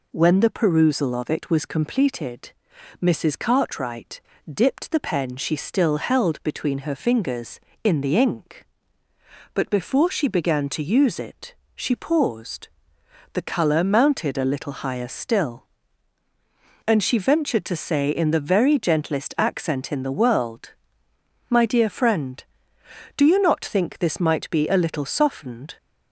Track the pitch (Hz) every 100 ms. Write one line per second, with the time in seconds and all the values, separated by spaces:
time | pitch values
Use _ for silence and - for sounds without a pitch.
0 | _ - 170 185 220 - 208 160 160 143
1 | 135 123 123 156 - 160 - 160 151 -
2 | 277 - 139 120 - _ _ - - -
3 | 175 165 160 - - 254 - - 123 120
4 | - - _ _ - 135 254 - - 311
5 | - 147 131 127 - 151 - - 165 147
6 | - 262 190 156 160 - 151 135 143 139
7 | 240 247 165 123 117 - _ _ 214 156
8 | 135 170 254 113 _ - _ _ _ _
9 | _ _ _ - - - - 202 - 269
10 | 349 - 262 180 170 151 143 - 147 240
11 | 277 - 117 - - _ _ - - -
12 | - 330 180 113 113 - - _ _ _
13 | _ - _ - - - 156 151 190 208
14 | 285 277 151 135 131 139 - 135 135 127
15 | 123 - - 220 139 120 _ _ _ _
16 | _ _ _ _ _ _ _ _ - 220
17 | - 220 220 311 302 208 - 165 - 151
18 | 143 147 156 156 143 190 262 294 - 156
19 | - 139 - - 135 - - 135 131 135
20 | 131 143 240 175 120 113 - _ _ _
21 | _ _ _ _ _ 240 233 247 220 -
22 | 240 190 135 127 - _ _ _ - -
23 | - - 285 392 381 - - 202 170 -
24 | 165 - 165 160 - 156 151 190 165 -
25 | 139 - 294 - 135 117 143 - _ _
26 | _